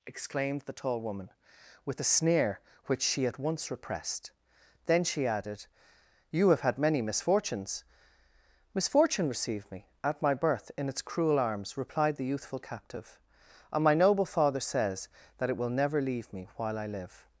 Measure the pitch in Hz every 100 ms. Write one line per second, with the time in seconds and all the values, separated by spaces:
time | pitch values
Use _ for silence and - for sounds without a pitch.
0 | - - - 143 139 143 - - 135 120
1 | 113 98 95 _ _ - - - - 135
2 | 139 - 165 170 113 98 _ _ - 131
3 | - - 127 123 143 160 - 127 - 87
4 | - - - _ _ _ _ _ - 170
5 | 175 - 127 107 104 104 - _ - _
6 | _ _ _ 160 196 156 135 120 151 151
7 | 107 - - 202 - 107 95 - _ _
8 | _ _ _ _ _ _ _ 196 - 277
9 | 311 - 160 117 - 104 - 92 - _
10 | 143 151 147 135 160 123 - - 139 -
11 | - - 160 147 120 104 101 - 127 -
12 | 151 147 131 139 - 131 - 110 _ -
13 | - - _ _ - - _ - 156 151
14 | 185 196 185 - 147 135 - 135 104 95
15 | - - - _ 127 113 120 123 143 151
16 | 135 123 107 95 92 - 110 110 107 101
17 | 90 - _ _